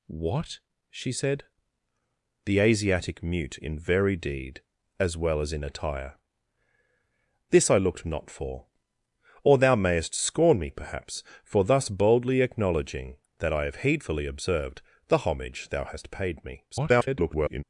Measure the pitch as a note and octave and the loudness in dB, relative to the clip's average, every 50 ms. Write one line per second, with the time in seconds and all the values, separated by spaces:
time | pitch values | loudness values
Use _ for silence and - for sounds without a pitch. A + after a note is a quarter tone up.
0 | _ - - D#2+ E2 E2 G#2 D3+ - - - - _ _ _ _ _ _ _ - | _ -14 -10 -4 -4 -2 -2 -2 -6 -8 -14 -18 _ _ _ _ _ _ _ -8
1 | - C3 B2 - - C#3 C#3+ C#3+ - _ _ _ _ _ _ _ _ _ _ _ | -8 -6 -4 -2 -2 -2 -2 -4 -6 _ _ _ _ _ _ _ _ _ _ _
2 | _ _ _ _ _ _ _ _ _ G2+ G2+ G2 G2+ A2+ A2+ G2+ G#2+ G2 F#2 F2 | _ _ _ _ _ _ _ _ _ 0 2 4 6 6 4 4 2 0 0 0
3 | - - E2+ - - E2+ F2+ F2 D#2 - - - - D2 D#2 D2 E2 - F2 F#2+ | -2 -6 -10 -6 -4 -4 -2 -2 -4 -6 -10 -10 -8 -8 -8 -6 -2 0 2 2
4 | G2 G2 G2 E2+ - D2+ C#2 C2+ C2 C2+ C2 - _ _ _ _ _ _ _ _ | 2 2 0 -2 -4 -6 -6 -6 -10 -12 -14 -18 _ _ _ _ _ _ _ _
5 | G2 F2 E2 E2 E2 E2 D#2 D2+ D2+ D2 D#2+ D2 C#2+ C#2+ - - - D#2 C#2+ C2+ | -2 -2 -2 -2 -2 0 0 0 -2 -4 -4 -6 -6 -8 -8 -6 -6 -6 -6 -6
6 | C2+ C2+ - _ _ _ _ _ _ _ _ _ _ _ _ _ _ _ _ _ | -10 -12 -16 _ _ _ _ _ _ _ _ _ _ _ _ _ _ _ _ _
7 | _ _ _ _ _ _ _ _ _ _ - F3 - - C3+ G2+ F#2+ F2+ F2 - | _ _ _ _ _ _ _ _ _ _ 4 4 6 6 4 4 4 2 -2 -2
8 | - E2+ D#2 C#2+ - - - - - C2 C2 B1+ - _ _ _ _ _ _ _ | -6 -6 -6 -6 -6 -12 -12 -10 -8 -8 -8 -10 -14 _ _ _ _ _ _ _
9 | _ _ _ _ _ _ _ - _ C#3+ C#3+ C3 C3 C3 B2+ G#2+ F#2+ F2+ F2 E2 | _ _ _ _ _ _ _ 0 _ 4 6 6 6 4 4 4 4 2 2 0
10 | E2 - - - - - _ - E3 E3+ D3 F#2+ D#2 C#2 - - D#2 - - C2 | 0 -4 -6 -6 -6 -4 _ 4 4 4 4 4 0 -6 -8 -12 -12 -10 -10 -10
11 | - - - - - - - - _ _ - G#2 F#2+ F#2+ C3 C3+ - - G2+ F#2+ | -10 -12 -14 -14 -14 -18 -20 -20 _ _ 0 2 4 4 2 2 0 -4 -2 2
12 | G2+ G#2+ A#2 B2 B2 B2 C3 B2+ B2+ B2 - - G#2 F#2 E2+ D#2 C#2 - - C2+ | 4 4 4 4 4 0 2 2 0 0 0 -2 0 0 0 0 -2 -4 -8 -10
13 | C2 C2 C2+ _ _ _ _ _ - D#2+ D#2 D2+ D2 D2 C#2+ - - C3+ D#3 D3+ | -10 -12 -14 _ _ _ _ _ -4 -2 -2 -2 -2 -4 -6 -2 -2 -2 -2 -2
14 | - - D#2+ D#2 C#2+ C#2 C#2 C#2+ - - F2 D#2 C#2 C2 C2 - _ _ _ _ | -4 -6 -4 -4 -4 -6 -8 -6 -2 -2 -2 -2 -2 -6 -10 -14 _ _ _ _
15 | _ _ E3 D#3 - - D2+ C2+ B1+ B1 B1+ - - - D2+ C#2+ C#2 - - D#2 | _ _ 0 2 2 -2 -2 -2 -6 -10 -12 -14 -10 -6 -6 -6 -6 -8 -12 -14
16 | - - - - G2 F#2 D#2+ C#2 - C2+ B1+ - _ _ - - C#3 - B2 A#2+ | -14 -16 -8 -6 -4 -4 -4 -6 -12 -14 -16 -16 _ _ -6 -6 2 2 2 2
17 | - C3+ C3+ - F2 D#2+ - D2+ D2+ - - C2+ D2+ | 2 0 0 -2 -2 -2 0 -2 -2 -2 -2 -6 -8